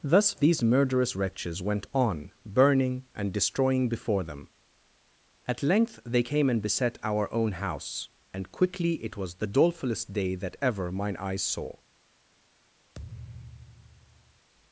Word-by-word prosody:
Thus 195 +8 +6
these 150 -2 +3
murderous 125 +1 +3
wretches 95 -2 -4
went 105 +2 -2
on, 110 - 0
burning, 130 +3 +3
and 100 -2 -3
destroying 130 +4 +2
before 110 -4 -1
them. 75 -3 -11 1.0
At 125 +1 -3
length 220 +10 +3
they 120 0 +2
came 140 +2 +2
and 115 -2 +1
beset 115 +4 0
our 105 -1 -1
own 110 -2 +1
house, 95 +2 -5 0.2
and 95 0 -8
quickly 180 -2 +1
it 110 - -7
was 90 -3 -6
the 110 - -3
dolefulest 130 - +1
day 95 -2 -1
that 90 0 -7
ever 100 -9 -1
mine 100 +1 -3
eyes 95 0 -3
saw. - - -2
115 Hz, 130 wpm, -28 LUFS, 100-135 Hz, 1.0 s, Thus